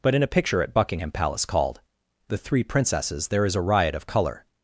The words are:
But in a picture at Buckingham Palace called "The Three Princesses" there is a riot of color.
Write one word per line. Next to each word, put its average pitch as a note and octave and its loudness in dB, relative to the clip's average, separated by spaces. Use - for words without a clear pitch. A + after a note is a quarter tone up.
But C3 2
in C#3+ 2
a C3+ 0
picture - 0
at - -6
Buckingham D#2+ 0
Palace D2 -2
called C2+ -2
"The A2 -4
Three B2+ 0
Princesses" D#2 -2
there G#2 2
is F#2+ 0
a G2 2
riot F2+ 2
of - -8
color. E2+ -2